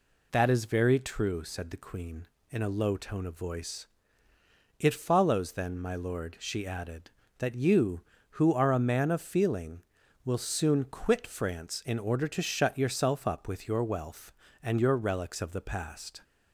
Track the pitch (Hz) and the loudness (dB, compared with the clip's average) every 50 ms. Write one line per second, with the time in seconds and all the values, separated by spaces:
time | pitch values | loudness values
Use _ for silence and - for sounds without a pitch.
0 | _ _ _ _ _ _ - 120 120 123 127 120 110 - - 110 117 123 135 135 | _ _ _ _ _ _ 4 4 6 6 4 2 2 0 2 4 6 6 6 4
1 | 131 - - - 110 98 90 82 80 - - - 87 82 - - - - - 92 | 2 -4 -2 0 0 0 0 -2 -6 -8 -8 -8 -8 -8 -10 -14 -12 -12 -10 -8
2 | 85 85 80 80 85 _ _ _ _ _ - 113 110 101 98 104 110 104 98 92 | -8 -8 -10 -12 -14 _ _ _ _ _ -4 -4 -2 -2 0 0 2 2 0 0
3 | - - 104 98 92 90 80 - 90 87 85 82 82 - - - - _ _ _ | -4 -6 -6 -6 -6 -6 -6 -6 -6 -6 -6 -6 -8 -8 -12 -12 -16 _ _ _
4 | _ _ _ _ _ _ _ _ _ _ _ _ _ _ _ _ - 151 147 - | _ _ _ _ _ _ _ _ _ _ _ _ _ _ _ _ 0 0 0 0
5 | - - 170 185 196 165 120 98 90 87 - - 90 90 90 90 90 90 90 90 | 0 4 4 6 6 6 4 2 0 -2 -4 -6 -4 -4 -4 -4 -4 -4 -4 -4
6 | 87 90 90 85 82 82 82 - - - - 107 98 92 92 90 87 87 82 80 | -4 -4 -4 -4 -6 -8 -10 -12 -12 -6 -6 -6 -4 -4 -6 -6 -8 -8 -12 -14
7 | - - _ _ _ _ _ _ 127 127 120 120 131 170 208 185 120 98 87 85 | -16 -20 _ _ _ _ _ _ -4 -4 -2 0 4 6 6 6 6 4 0 -6
8 | - _ _ _ _ _ - - 156 165 147 123 135 135 131 123 123 120 123 127 | -10 _ _ _ _ _ 0 4 4 4 6 4 4 4 4 4 4 4 2 2
9 | 139 151 170 160 - - - 180 202 185 117 90 82 78 85 85 _ _ _ _ | 2 2 0 -2 -4 -2 0 2 2 2 0 -2 -6 -8 -12 -16 _ _ _ _
10 | _ _ _ _ _ 127 123 120 - - - - 160 151 147 143 131 131 - - | _ _ _ _ _ -2 -2 -2 -2 -4 -2 2 2 4 4 2 0 -4 -8 -4
11 | - - 233 - - - - - 113 95 90 82 82 - - - - 127 113 113 | 2 2 2 2 0 -16 -6 -4 -4 -4 -4 -6 -8 -10 -10 -8 -4 -4 -4 -2
12 | 101 107 120 123 151 151 - - 170 - - - 143 131 - 135 135 127 - - | 0 0 0 0 0 -2 -2 -4 -4 -4 0 2 2 0 2 0 -2 0 0 0
13 | 147 131 143 - - 110 87 - - - 95 - - - 107 113 120 110 104 85 | 0 0 0 0 -2 -4 -4 -2 -6 -8 -8 -8 -4 -2 -2 -2 0 -2 -2 -4
14 | 78 78 - - - - _ _ - - _ _ - 113 113 113 117 127 135 123 | -6 -10 -14 -16 -20 -20 _ _ -20 -20 _ _ -4 -2 2 4 4 4 4 2
15 | 107 104 95 90 87 - - - 101 85 - 92 - - - 95 82 78 - - | 2 0 0 0 -4 -6 -6 -8 -8 -6 -6 -8 -6 -6 -6 -6 -6 -8 -12 -16
16 | - - - - _ _ _ _ _ _ | -16 -16 -18 -18 _ _ _ _ _ _